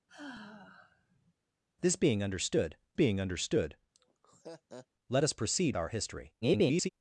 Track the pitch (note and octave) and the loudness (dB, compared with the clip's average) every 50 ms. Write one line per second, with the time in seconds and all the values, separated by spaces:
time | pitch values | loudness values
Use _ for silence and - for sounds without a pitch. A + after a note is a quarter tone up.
0 | _ _ - D4+ D4 C#4 A#3+ G#3+ G#3 G#3 G#3+ G#3 F#3+ F#3+ - - - _ _ _ | _ _ -18 -16 -14 -14 -12 -14 -16 -16 -18 -20 -20 -20 -20 -20 -20 _ _ _
1 | _ _ _ _ _ _ _ _ _ _ _ _ _ _ _ _ - F3+ E3+ - | _ _ _ _ _ _ _ _ _ _ _ _ _ _ _ _ 0 0 2 4
2 | - C#3 A2+ G2+ G2+ G2 F#2+ F2 - - - D#3+ F#2 D#2 - _ _ _ _ - | 4 4 4 2 0 -2 -2 -4 -4 0 0 0 0 0 -4 _ _ _ _ 2
3 | E3 A#2 G2 F#2+ F#2+ F#2+ F2+ D#2 - - - C3 E2+ D2 - _ _ _ _ _ | 2 4 4 2 0 -2 -2 -4 -2 0 0 0 0 0 -6 _ _ _ _ _
4 | _ _ _ _ _ _ _ _ _ D#3+ E3 - _ _ A2+ B2+ B2+ _ _ _ | _ _ _ _ _ _ _ _ _ -18 -18 -18 _ _ -18 -18 -18 _ _ _
5 | _ _ A#2 C3+ D#3 C#3+ - - A2+ - - - F#3 C#3 G#2 F#2 E2 E2 - G#2+ | _ _ 0 2 2 0 0 -4 -4 -2 0 2 0 2 2 0 -4 -2 -4 -6
6 | - - - D2 A#1+ - _ _ A2+ B2 F3+ G#3 F#3+ C3 C#3+ F3+ - F#3+ _ _ | -6 -6 -10 -14 -14 -16 _ _ 2 2 4 4 4 4 2 2 0 -4 _ _